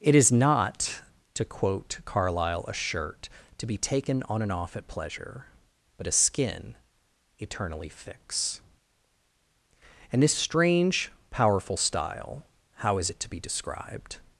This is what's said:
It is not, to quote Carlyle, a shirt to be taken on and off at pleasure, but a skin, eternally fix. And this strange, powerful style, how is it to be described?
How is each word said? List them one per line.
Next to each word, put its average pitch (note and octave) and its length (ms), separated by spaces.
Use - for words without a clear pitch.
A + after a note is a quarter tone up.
It D3 140
is C#3 160
not, B2 720
to A2+ 100
quote - 600
Carlyle, F2 640
a - 40
shirt - 540
to A2+ 100
be A2 100
taken C3+ 520
on G#2+ 120
and G2+ 100
off F2 260
at - 100
pleasure, - 600
but - 100
a F2 60
skin, - 640
eternally D#2+ 500
fix. - 720
And B2 100
this D3+ 100
strange, F3 800
powerful G2+ 460
style, - 680
how G2+ 240
is F2 100
it - 120
to - 100
be E2+ 100
described? - 800